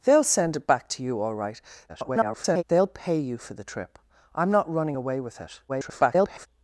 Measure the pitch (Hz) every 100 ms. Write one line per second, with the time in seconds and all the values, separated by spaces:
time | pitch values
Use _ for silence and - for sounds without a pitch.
0 | - 302 285 - 170 151 - 127 - -
1 | 127 117 110 107 104 113 - - _ -
2 | - 131 214 190 - 175 170 175 190 -
3 | - 160 131 117 - 104 101 113 90 -
4 | _ _ _ - 180 208 160 160 156 135
5 | 131 135 123 - 82 - - 135 - -
6 | 131 175 202 - - _